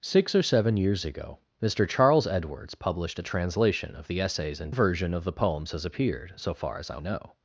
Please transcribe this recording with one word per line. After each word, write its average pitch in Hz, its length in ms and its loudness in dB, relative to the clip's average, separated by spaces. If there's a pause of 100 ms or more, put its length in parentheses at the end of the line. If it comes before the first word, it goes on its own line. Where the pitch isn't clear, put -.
Six 190 300 2
or 196 80 6
seven 113 360 4
years 95 280 2
ago 73 320 -8 (240)
Mister 107 240 2
Charles 135 400 4
Edwards 80 480 -4
published 85 460 -2
a 87 40 -8
translation 92 720 0
of 78 120 -14
the 87 120 -2
essays 78 400 -2
and 78 140 -6
version 87 460 2
of 85 80 -4
the 90 100 -4
poems 78 380 -2
has 78 120 -6
appeared, 90 520 -4
so - 180 -6
far - 240 -6
as - 140 -10
I - 80 -10
know. - 320 -8 (140)